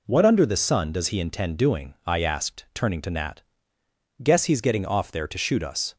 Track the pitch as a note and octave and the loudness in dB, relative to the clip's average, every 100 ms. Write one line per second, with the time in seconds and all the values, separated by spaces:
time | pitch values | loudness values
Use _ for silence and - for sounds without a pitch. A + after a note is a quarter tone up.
0 | - C3 G#3+ A3 C3+ F#2+ - B2+ D#2 F2 | 2 4 6 6 4 2 0 0 0 -4
1 | E2+ G2+ E2+ - F2+ D#2+ C#3 E2+ C2+ - | -2 -2 -4 -4 -4 0 0 0 -6 -12
2 | - E2+ D#2+ D#2 - - - - A2+ E2+ | -4 -2 0 -2 -6 -10 -18 -4 -2 -2
3 | F#2+ E2 D2 - _ _ _ _ _ _ | -4 -4 -6 -10 _ _ _ _ _ _
4 | _ _ B2+ E3+ - C#3 B2+ A2 F#2+ G2+ | _ _ 2 2 4 0 0 -2 0 -2
5 | - E2 D2+ - - A2+ D2+ - - | -2 -6 -6 -6 -2 -2 -4 -6 -8